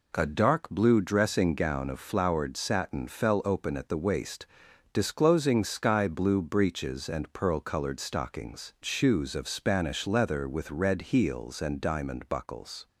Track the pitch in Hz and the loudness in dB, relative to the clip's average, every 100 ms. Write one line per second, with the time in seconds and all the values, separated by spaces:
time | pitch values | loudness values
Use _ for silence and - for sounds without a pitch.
0 | _ - 76 76 110 160 - 85 117 117 | _ -2 -2 2 2 2 -2 2 6 6
1 | 90 104 107 - 90 73 82 69 67 65 | 4 2 2 2 2 2 0 0 -4 -6
2 | - 101 90 82 71 64 - 101 87 73 | -4 0 0 0 -2 -6 -2 -2 0 -6
3 | 64 - 113 104 101 95 85 69 - 82 | -6 -2 0 2 0 -2 -2 -4 -4 -2
4 | 92 82 - - - - - _ _ - | 0 -2 -4 -12 -18 -20 -20 _ _ -2
5 | 98 - 151 170 143 117 98 - 120 107 | -2 2 4 6 4 2 2 0 2 2
6 | 101 80 95 98 80 104 98 - 71 65 | 2 2 4 4 2 2 2 0 -6 -6
7 | - 80 71 - 95 78 - 80 69 67 | -6 -6 -6 -2 0 0 -2 -2 -2 -6
8 | - 92 64 - 57 - - _ - - | -6 -6 -6 -8 -12 -12 -16 _ -8 2
9 | 139 95 67 76 67 - 113 98 80 69 | 2 2 0 -6 -6 -4 0 0 0 -4
10 | 101 113 110 71 67 73 - 73 95 92 | -2 0 0 -2 -2 -6 -6 -2 0 0
11 | 87 135 82 62 58 - 78 71 82 78 | 0 2 2 -2 -10 -6 -4 -2 -2 -2
12 | 67 62 - 67 - 57 50 - - _ | -4 -8 -6 -6 -6 -14 -12 -16 -16 _